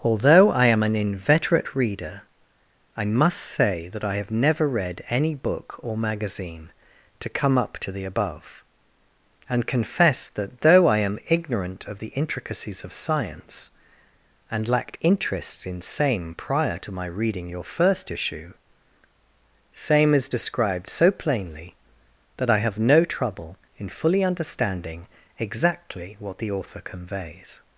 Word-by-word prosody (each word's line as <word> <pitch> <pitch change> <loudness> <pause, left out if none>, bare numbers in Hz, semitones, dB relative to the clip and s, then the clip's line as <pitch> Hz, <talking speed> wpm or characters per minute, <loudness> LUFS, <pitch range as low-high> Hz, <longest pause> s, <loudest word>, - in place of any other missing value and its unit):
Although 145 - +7
I 125 - +4
am 115 -2 +5
an 110 0 +1
inveterate 105 - +2
reader 115 -7 -3 0.7
I 105 - -2
must 135 +12 +3
say 85 -4 0
that 105 - -8
I 100 -2 -2
have 100 +1 -5
never 150 +7 +2
read 95 -10 -4
any 150 +6 +1
book 135 - -6
or 115 -2 -6
magazine 100 -7 -4 0.5
to - - -6
come 135 -1 +1
up 125 -3 0
to - - -3
the 95 0 -7
above, 95 -4 -5 0.8
and 120 -1 -1
confess 130 +5 +2
that 105 +5 -8
though 175 +3 +8
I 105 - +4
am 105 0 -1
ignorant 115 - -2
of 100 -1 -10
the 110 - -9
intricacies 150 +3 -4
of - - -12
science - - -3 0.8
(and 110 -1 -3
lacked 125 0 -1
interest 180 - 0
in 90 -1 -8
same 100 - -1
prior - - -2
to - - -9
my 90 -1 -6
reading 95 0 -4
your 90 0 -8
first 185 +2 +1
issue) 80 +4 -5 1.2
same 150 0 +4
is 135 -2 +1
described 105 -6 -2
so 175 +3 +5
plainly 95 - -5 0.6
that 130 -1 -3
I 110 -3 +5
have 110 -1 -2
no 140 +9 +6
trouble 95 - -5 0.2
in 100 -2 -8
fully 185 - +1
understanding 95 - -2 0.3
exactly 115 - -2
what 100 -2 -9
the 110 -3 -4
author 95 - -7
conveys. 90 -1 -10
110 Hz, 145 wpm, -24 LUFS, 95-140 Hz, 1.2 s, though